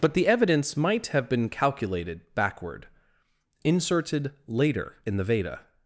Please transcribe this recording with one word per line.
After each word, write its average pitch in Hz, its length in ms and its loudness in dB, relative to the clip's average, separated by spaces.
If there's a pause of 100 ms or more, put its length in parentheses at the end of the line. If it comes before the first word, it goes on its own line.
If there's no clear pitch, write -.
But 160 140 2
the 180 120 4
evidence 185 480 2
might 196 320 0
have 131 220 -2
been 120 180 2
calculated 92 880 -4
backward, 95 520 -4 (760)
inserted 160 720 0 (140)
later 117 580 -2
in 101 120 -2
the 95 80 0
Veda. 104 420 -2 (180)